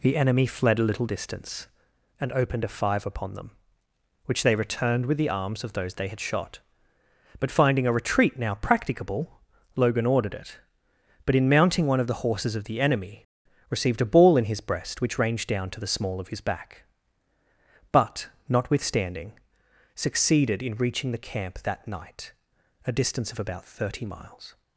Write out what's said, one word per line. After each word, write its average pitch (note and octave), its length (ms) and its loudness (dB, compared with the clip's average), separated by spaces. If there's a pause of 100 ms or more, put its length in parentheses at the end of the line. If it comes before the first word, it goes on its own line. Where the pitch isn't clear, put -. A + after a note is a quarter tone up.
The C3+ 160 2
enemy C3 300 4
fled A2+ 320 2
a A2+ 40 4
little A2 220 0
distance, - 640 -8 (540)
and B2+ 100 -4
opened B2 340 -2
a G#2 40 -4
five G2+ 360 -2
upon F#2+ 300 -6
them, - 160 -12 (760)
which - 180 -2
they A#2 100 6
returned A#2+ 520 0
with C#3+ 120 0
the D3+ 120 0
arms G2 340 -4
of A2+ 80 -10
those F#2 220 -4
they G2 120 -6
had - 140 -10
shot; - 400 -6 (800)
but C3+ 100 -2
finding C3+ 340 4
a B2 80 2
retreat C3 460 2
now A2 160 -4
practicable, - 840 -2 (340)
Logan A#2+ 320 2
ordered A#2+ 300 2
it, - 240 -16 (680)
but C3+ 80 2
in C3 160 4
mounting D#3 380 6
one C3 100 2
of B2 80 0
the A#2 160 -4
horses A2+ 320 -2
of G#2 120 -6
the A2+ 140 -6
enemy, G#2 460 -2 (440)
received A#2+ 300 0
a B2 60 2
ball E3+ 300 8
in A#2+ 80 4
his G2+ 160 -4
breast - 420 -6
which B2 160 -4
ranged A2+ 300 -2
down F#2+ 200 -4
to F2+ 120 -12
the G2+ 120 -6
small F#2+ 280 -4
of F#2 80 -10
his - 140 -10
back; - 420 -8 (1040)
but, - 380 2 (200)
notwithstanding, G#2+ 840 -2 (640)
succeeded C3 680 2
in A#2+ 140 -6
reaching B2 340 -2
the A#2 80 -4
camp - 460 -8
that - 240 -6
night, - 460 -12 (520)
a B2+ 60 -2
distance A#2+ 400 -2
of - 80 -8
about F#2 260 -8
thirty - 400 -8
miles. - 480 -14 (240)